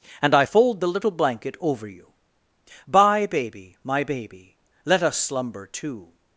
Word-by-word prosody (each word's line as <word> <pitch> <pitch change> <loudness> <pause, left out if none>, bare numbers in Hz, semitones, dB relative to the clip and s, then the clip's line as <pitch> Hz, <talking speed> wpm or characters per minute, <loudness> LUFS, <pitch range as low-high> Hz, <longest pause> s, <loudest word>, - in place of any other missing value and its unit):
And 145 +1 +2
I 140 -1 +7
fold 225 - +3
the 180 - -1
little 200 +5 -1
blanket 130 - -3
over 140 -11 -4
you; 95 -3 -21 0.7
Bye 205 +2 +5
baby, 105 - -7
my 135 +2 -1
baby, 105 -10 -10 0.3
let 185 +2 +3
us 160 -3 0
slumber 120 -7 -4
too. 110 - -10
140 Hz, 150 wpm, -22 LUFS, -, 0.7 s, I